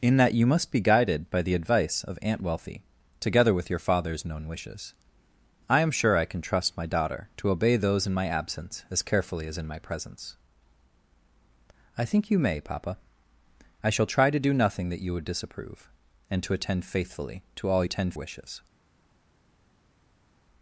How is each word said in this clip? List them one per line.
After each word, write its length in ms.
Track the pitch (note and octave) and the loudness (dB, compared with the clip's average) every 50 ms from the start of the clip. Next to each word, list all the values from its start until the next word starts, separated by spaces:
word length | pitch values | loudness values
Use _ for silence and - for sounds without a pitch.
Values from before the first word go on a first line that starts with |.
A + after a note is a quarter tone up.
In 160 | - A#2+ C3 | 4 4 6
that 160 | C3+ B2+ A2+ - | 6 6 4 4
you 140 | A#2 A#2 | 4 4
must 240 | B2 D3 F3 - - | 4 4 0 0 -2
be 80 | - B2 | -2 0
guided 500 | F#2 G#2+ G#2+ A#2+ B2 G2+ F2 D2+ E2 - | 4 4 4 4 4 2 0 -2 -2 -2
by 140 | - F2+ E2+ | -2 -2 0
the 100 | F#2 F2+ | 0 0
advice 500 | F2 E2 - A#2+ G#2+ D#2+ - - - - | -2 0 2 2 2 2 0 -4 -8 -8
of 140 | - F#2 - - | -8 -12 -6 -4
Aunt 200 | G#2+ A2 - | -4 -4 -2
Wealthy, 380 | F#2+ F2 E2 - - - - - _ _ _ _ _ _ _ _ | -2 -4 -4 -4 -6 -12 -14 -14 _ _ _ _ _ _ _ _
together 320 | - A2 F2 A#2+ A#2+ A2+ | -4 2 4 6 6 6
with 160 | G2 F2+ E2+ - | 4 2 0 -2
your 100 | F2+ E2 | -4 -2
father's 460 | - - F#2 F2 E2 E2 E2 D#2+ - | 0 0 0 2 0 -2 -6 -6 -6
known 240 | E2 D#2 D2+ D#2 D#2 | -8 -8 -8 -8 -8
wishes. 460 | E2 - - A1 - - - - _ _ _ _ _ _ _ _ _ _ _ _ _ _ _ - | -10 -10 -10 -14 -14 -14 -14 -16 _ _ _ _ _ _ _ _ _ _ _ _ _ _ _ 2
I 140 | B2+ D3 | 4 4
am 80 | E3 D#3+ | 4 2
sure 260 | C#3 - - A2 G2+ | 0 2 4 4 6
I 80 | E2+ E2 | 4 2
can 160 | - - F2+ | 0 -4 -8
trust 380 | D#2+ - - F#2 - - - - | -4 0 -2 0 0 -2 -4 -4
my 80 | E2 | -6
daughter 420 | D#2+ E2 E2 D#2 D2+ B1+ A#1 - - _ | -2 0 0 0 -2 -4 -8 -10 -16 _
to 140 | - - G2+ | -4 0 0
obey 260 | F#2+ E2 G#2+ A#2 B2 | 2 4 4 4 4
those 300 | A2+ F#2+ G2+ G2+ G2+ F#2+ | 4 4 2 2 2 0
in 80 | G2 F#2 | 0 0
my 120 | F#2 F#2+ | 0 0
absence 600 | E2+ E2+ D#2 D#2 - - - E2 F2 - - - _ | 0 -2 -2 -4 -4 -10 -10 -10 -12 -14 -16 -12 _
as 120 | F#2+ - | -6 -6
carefully 440 | - - - - - - F#2 E2 D#2+ | -2 2 0 0 2 0 -6 -6 -6
as 120 | D#2+ D#2+ E2+ | -6 -6 -6
in 100 | D#2+ D#2 | -6 -8
my 100 | D#2 E2 | -8 -10
presence." 600 | - - E2+ D#2 - - - - - - - _ _ _ _ _ _ _ _ _ _ _ _ _ _ _ _ _ _ _ _ _ _ _ _ _ _ _ _ _ _ _ _ - | -8 -8 -8 -8 -8 -12 -14 -16 -18 -18 -18 _ _ _ _ _ _ _ _ _ _ _ _ _ _ _ _ _ _ _ _ _ _ _ _ _ _ _ _ _ _ _ _ -4
"I 80 | A#2+ | -2
think 240 | - - G#3 G#3 - | 2 2 2 2 4
you 80 | G#3+ F#3 | 2 2
may, 240 | D3 G2 D#2+ D2 | 4 2 0 -2
papa. 340 | - - D2+ - - - F#2+ - _ _ _ _ _ _ _ _ _ _ _ _ - _ _ _ - | -4 -6 -8 -6 -6 -6 -8 -8 _ _ _ _ _ _ _ _ _ _ _ _ -20 _ _ _ -2
I 60 | A2 | 0
shall 160 | G#2 - A2+ | 2 2 0
try 240 | - - - C3+ C#3+ | 2 4 4 4 4
to 100 | C#3+ D3 | 4 2
do 140 | C3 C#3 C#3+ | 2 2 4
nothing 340 | C3 A2+ G2+ - - F2+ F2 | 4 2 2 2 -2 -4 -4
that 140 | F2 F2 | -4 -4
you 100 | F#2 F2+ | -4 -4
would 140 | F2 F2 D2+ | -4 -4 -4
disapprove, 640 | F2+ F2 - - - - - - - - - - _ - _ _ _ _ _ _ _ | -6 -6 -6 -8 -10 -10 -12 -12 -12 -14 -18 -20 _ -20 _ _ _ _ _ _ _
and 120 | G2 F#2 - | -4 -4 0
to 100 | - G2 | 0 -2
attend 320 | F2+ - - F#2+ F2+ E2+ | -2 0 -2 -2 -2 -4
faithfully 580 | - - F#2+ F2 - - - C#2+ A#1+ A1+ F#2+ _ _ _ | -2 -2 -4 -4 -4 -6 -8 -8 -8 -8 -12 _ _ _
to 120 | - - F#2+ | -6 -2 0
all 160 | F#2+ F#2 F2+ | 2 2 2
attend 320 | F2+ - - F#2+ F2+ - | 0 0 -2 -2 -2 -4
wishes." 480 | D2+ - - - - - - - - _ _ _ _ _ _ _ _ _ _ _ _ _ _ _ _ _ _ _ _ _ _ _ _ _ _ _ _ _ _ _ _ _ _ _ _ _ _ _ _ | -6 -10 -10 -12 -16 -16 -16 -18 -18 _ _ _ _ _ _ _ _ _ _ _ _ _ _ _ _ _ _ _ _ _ _ _ _ _ _ _ _ _ _ _ _ _ _ _ _ _ _ _ _